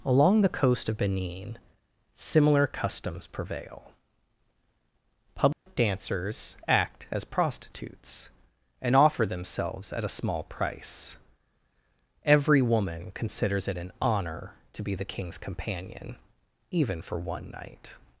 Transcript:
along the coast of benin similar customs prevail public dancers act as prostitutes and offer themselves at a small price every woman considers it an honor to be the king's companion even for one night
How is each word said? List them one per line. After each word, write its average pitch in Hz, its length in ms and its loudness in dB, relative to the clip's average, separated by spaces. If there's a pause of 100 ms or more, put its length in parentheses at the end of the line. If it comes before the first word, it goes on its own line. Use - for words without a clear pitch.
along 147 380 6
the 196 80 4
coast - 400 2
of 110 80 -2
benin 95 640 -4 (560)
similar 147 500 4
customs - 640 -4
prevail - 640 -10 (1400)
public - 400 0
dancers 101 840 -2 (100)
act 104 440 0
as 104 120 -2
prostitutes - 1040 -4 (520)
and 123 140 2
offer 139 320 6
themselves 90 680 -4
at 113 120 -4
a 98 40 -4
small 87 320 0
price - 760 -4 (1080)
every 147 380 6
woman 98 500 0
considers 101 540 0
it 92 100 -4
an 87 140 -8 (100)
honor 98 520 -2 (200)
to - 80 -8
be 101 140 -2
the 92 100 -6
king's 87 320 -8
companion - 760 -8 (560)
even 110 320 0
for 87 160 -6
one 87 320 -8
night - 420 -16 (260)